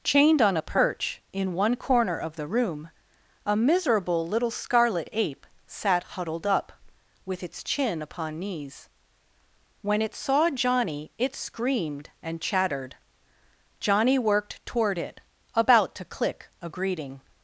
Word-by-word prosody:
Chained 290 +1 +6
on 200 -5 +5
a 160 - +1
perch - - 0
in 190 -2 -2
one 210 +7 +2
corner 235 -9 +2
of 160 0 -6
the 150 -2 -6
room, 165 -8 -1 0.6
a 210 0 +2
miserable 220 - +2
little 230 +4 0
scarlet 235 -9 +2
ape 215 -11 -2 0.2
sat 185 -3 +1
huddled 170 0 -6
up, 200 -1 +1 0.5
with 185 -1 -5
its 175 - -8
chin 230 - -1
upon 155 +1 -6
knees. 160 -8 -7 0.9
When 210 +1 +1
it 220 - -2
saw 295 +5 +3
Johnny 245 - 0
it 260 +3 -1
screamed 195 - -3
and 165 0 -6
chattered. 160 -10 -1 0.8
Johnny 225 +7 +4
worked 210 -3 0
toward 215 -6 0
it, - - -6 0.3
about 230 -3 +5
to 185 - -9
click - - -4
a 170 - -7
greeting. 155 -7 -4
200 Hz, 140 wpm, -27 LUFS, 165-235 Hz, 0.9 s, Chained